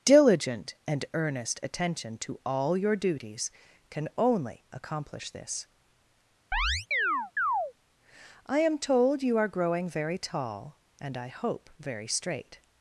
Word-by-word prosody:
Diligent 225 - +8
and 150 -3 -1
earnest 150 -7 -1
attention 165 -11 -3
to - - -7
all 135 +6 +1
your 210 +3 +3
duties 130 - -2 0.4
can 150 +1 -5
only 215 - +2
accomplish 150 +3 -8
this. - - -6 2.8
I 285 +3 +2
am 315 -1 +4
told 270 0 +4
you 235 -3 +3
are 215 0 +4
growing 175 -1 0
very 160 +3 -3
tall, 140 - -6 0.2
and 135 -3 -8
I 125 0 -8
hope 230 - -5
very 130 -8 -7
straight. - - -3
160 Hz, 115 wpm, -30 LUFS, 130-215 Hz, 2.8 s, Diligent